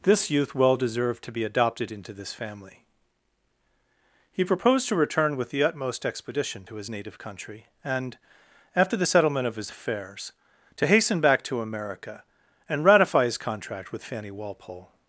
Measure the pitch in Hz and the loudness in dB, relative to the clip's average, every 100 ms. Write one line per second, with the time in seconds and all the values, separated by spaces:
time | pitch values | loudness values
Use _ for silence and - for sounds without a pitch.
0 | - 202 - 147 139 131 131 127 123 113 | 4 4 4 0 0 4 4 4 0 0
1 | 123 117 - 117 107 123 117 - 110 104 | -2 -4 -8 -6 -2 2 2 0 -8 -8
2 | 98 98 98 - 110 104 95 - _ _ | -12 -12 -12 -10 -10 -10 -18 -20 _ _
3 | _ _ _ _ _ _ _ _ _ _ | _ _ _ _ _ _ _ _ _ _
4 | _ _ _ - 185 185 240 262 - 185 | _ _ _ -2 0 4 4 4 2 2
5 | 151 - 151 139 120 139 151 156 131 117 | 2 2 0 0 -4 0 0 0 -6 -4
6 | 127 - - 127 131 101 95 107 101 107 | -6 -6 -6 -4 -4 -8 -12 -12 -10 -10
7 | 101 - 110 98 - 107 _ _ 143 131 | -10 -12 -14 -14 -16 -18 _ _ -6 -4
8 | 131 - _ _ _ _ _ 180 185 202 | -4 -12 _ _ _ _ _ 0 2 2
9 | 175 175 156 139 123 110 104 - - 107 | 4 4 4 2 -2 -4 -12 -8 -6 -6
10 | 95 98 - _ _ _ _ - 151 214 | -6 -14 -18 _ _ _ _ -2 4 4
11 | - 185 151 135 - 123 110 107 104 92 | 4 2 4 4 0 -6 -4 -6 -8 -10
12 | - - _ _ _ _ _ 147 165 208 | -12 -16 _ _ _ _ _ 2 6 6
13 | 185 151 123 113 - 107 - 98 92 113 | 6 2 2 -2 -6 -8 -8 -12 -10 -12
14 | - 117 104 98 104 95 - 90 92 _ | -10 -10 -10 -10 -10 -12 -14 -16 -18 _